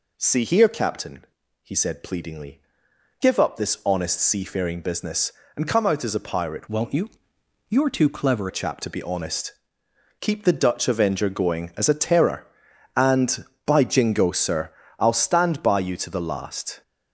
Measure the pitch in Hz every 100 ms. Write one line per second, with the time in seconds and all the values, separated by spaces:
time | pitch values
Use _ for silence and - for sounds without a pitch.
0 | _ _ - 127 113 180 226 - 98 -
1 | - 67 _ _ _ _ _ 95 87 78
2 | - 90 80 78 71 - _ _ _ _
3 | _ _ 254 233 147 - 104 - 101 95
4 | 87 - - 101 92 95 87 85 87 87
5 | 82 82 - _ _ - 151 226 214 147
6 | 117 104 - 92 82 76 - 107 117 147
7 | 220 _ _ _ _ _ _ 233 311 -
8 | 151 - 139 113 95 - 90 - - 90
9 | 78 90 80 - - _ _ _ _ _
10 | _ _ - 208 185 147 127 - - 110
11 | 101 98 101 95 90 82 85 - - 151
12 | - 170 120 71 - _ _ _ _ -
13 | 135 131 127 - - _ - 151 120 -
14 | 113 104 90 - - 82 78 _ - -
15 | 113 113 - 175 175 160 113 101 92 87
16 | - 90 82 69 67 - - - _ _
17 | _